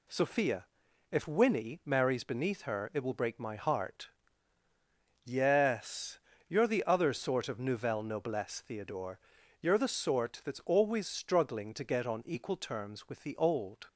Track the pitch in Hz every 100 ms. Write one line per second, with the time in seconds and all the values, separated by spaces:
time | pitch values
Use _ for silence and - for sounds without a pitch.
0 | _ - 170 - 180 95 - _ _ _
1 | _ 151 - 156 254 143 113 160 - 135
2 | 131 127 - 120 175 196 - 101 104 147
3 | 127 127 120 - 113 107 - 127 95 -
4 | - _ _ _ _ _ _ _ _ _
5 | _ _ 123 127 135 143 139 113 - -
6 | - - _ _ _ 185 226 214 - 180
7 | 160 123 - 127 117 113 131 120 117 110
8 | 107 107 113 104 98 - - 110 98 98
9 | 92 92 _ _ _ _ 160 208 254 -
10 | - 131 120 - - - - 180 214 226
11 | 185 - - 180 143 113 104 110 143 127
12 | 123 110 - 120 - - - 113 101 107
13 | - 135 147 - 160 147 95 104 -